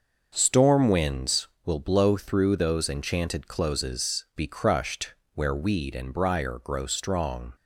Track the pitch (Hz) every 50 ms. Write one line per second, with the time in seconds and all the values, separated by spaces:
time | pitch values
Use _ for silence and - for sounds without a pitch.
0 | _ _ _ _ _ _ - - - - - 127 131 139 143 139 135 113 95 85
1 | 78 71 67 65 65 - - - - _ _ _ _ - 82 73 69 - 92 98
2 | 98 101 101 98 - - - 98 95 98 101 85 85 80 82 82 80 - 71 71
3 | 71 - - 87 85 82 - 80 - _ - - 87 76 73 - 69 64 64 64
4 | - - - - - _ _ - 78 - - - - 110 90 67 67 - - -
5 | - - - _ _ _ _ - 73 71 69 71 78 104 104 87 71 67 62 64
6 | 64 65 65 85 92 92 90 82 69 64 60 62 _ - 69 67 67 67 - -
7 | - - 95 87 80 69 62 60 60 58 58 _ _